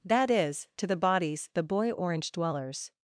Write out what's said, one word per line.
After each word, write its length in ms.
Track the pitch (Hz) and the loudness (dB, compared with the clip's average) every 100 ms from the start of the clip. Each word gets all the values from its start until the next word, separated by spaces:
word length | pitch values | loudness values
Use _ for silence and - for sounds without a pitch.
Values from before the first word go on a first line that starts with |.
That 280 | 180 233 262 | 2 2 4
is, 360 | 233 151 147 - - | 4 2 -4 -12 -8
to 80 | 190 | -2
the 100 | 180 | 2
bodies 540 | 185 185 160 151 - | 4 2 0 -4 -4
the 80 | 180 | -4
boy 300 | 160 196 233 | 0 0 0
Orange 400 | - 180 165 - | 0 -2 -2 -4
dwellers. 600 | 175 165 147 131 135 - _ _ | -2 -2 -2 -6 -10 -14 _ _